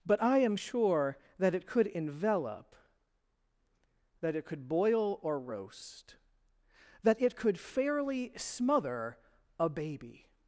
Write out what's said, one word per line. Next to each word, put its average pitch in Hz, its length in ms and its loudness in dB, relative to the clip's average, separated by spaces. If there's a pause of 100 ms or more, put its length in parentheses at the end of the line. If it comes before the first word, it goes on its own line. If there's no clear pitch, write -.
But 202 160 4
I 262 180 4
am 226 160 4
sure 180 640 2 (200)
that 180 160 2
it 180 120 -4
could 226 200 2
envelop, 151 880 -4 (1500)
that 160 160 -2
it 151 80 -4
could 139 240 -10
boil 202 540 2
or 151 160 -2
roast, - 800 -12 (880)
that 220 180 4
it 247 160 2
could 202 220 0
fairly 269 800 -2
smother 139 840 -2 (400)
a 165 100 2
baby! 147 600 -8 (180)